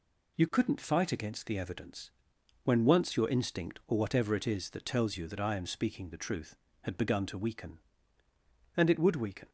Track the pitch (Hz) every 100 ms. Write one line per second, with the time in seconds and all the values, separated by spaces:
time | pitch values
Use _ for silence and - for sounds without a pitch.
0 | _ _ _ - 165 - 240 - - 160
1 | 185 113 107 110 - 101 90 90 - -
2 | - _ _ _ _ _ - 117 117 175
3 | - - 110 123 120 - 87 - - 107
4 | 107 127 107 104 120 101 - - - 123
5 | 113 92 80 98 104 104 90 - 113 -
6 | 92 82 - 90 80 - _ _ - 95
7 | 113 104 95 95 113 110 82 82 _ _
8 | _ _ _ _ _ _ _ - 165 160
9 | 175 160 107 - -